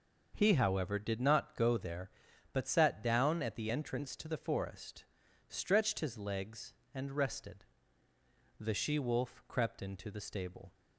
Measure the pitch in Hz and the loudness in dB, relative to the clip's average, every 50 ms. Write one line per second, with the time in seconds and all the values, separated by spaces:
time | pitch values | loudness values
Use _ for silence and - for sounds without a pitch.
0 | _ _ _ _ _ _ - - 202 220 190 131 117 98 95 95 92 92 101 101 | _ _ _ _ _ _ 2 4 6 6 8 6 6 4 4 2 0 0 -2 -2
1 | 104 117 113 110 127 139 151 143 - - - - 117 120 120 110 98 87 85 90 | 0 -2 -2 2 4 4 4 4 2 -2 -2 2 2 2 2 0 -2 -4 -6 -6
2 | 92 - _ _ _ - - - _ - _ 135 127 - - 165 160 143 - 101 | -8 -10 _ _ _ -20 -20 -20 _ -4 _ -2 -2 2 4 4 4 4 2 0
3 | 107 117 113 120 131 147 165 170 143 117 - - 110 107 117 143 156 - - 120 | -2 0 2 4 4 2 2 0 -2 -4 -4 -4 -2 -2 -2 -2 -2 -4 -4 -6
4 | 98 - - - - 156 160 - - - 147 110 90 87 - - - - - - | -4 -6 -8 -10 -6 -6 -6 -6 -2 0 0 0 0 -2 -6 -12 -16 -16 -16 -18
5 | - _ _ _ _ _ _ _ _ _ - - - - 185 214 214 - - - | -20 _ _ _ _ _ _ _ _ _ -10 -10 0 4 4 4 4 2 -2 -2
6 | 160 131 - 107 101 101 98 98 98 107 110 - - - _ _ _ _ - 135 | -4 -4 -4 -4 -4 -2 -2 -2 -4 -6 -10 -14 -14 -16 _ _ _ _ -8 -6
7 | 135 139 135 147 139 131 - - - - 95 101 - _ _ _ _ _ _ _ | -6 -4 0 0 0 0 -2 -8 -10 -12 -16 -16 -20 _ _ _ _ _ _ _
8 | _ _ _ _ _ _ _ _ _ _ _ _ 110 110 107 - - - 147 151 | _ _ _ _ _ _ _ _ _ _ _ _ -2 -2 0 0 0 0 0 0
9 | 135 120 120 120 127 - - - _ - - 135 117 110 - - 101 95 98 - | 2 2 2 2 0 0 -6 -20 _ -4 0 0 0 0 -2 -6 -6 -6 -6 -6
10 | - 107 98 107 - - - 101 92 90 92 - - 90 _ _ _ _ _ | -8 -8 -8 -8 -8 -4 -4 -4 -4 -4 -6 -10 -16 -16 _ _ _ _ _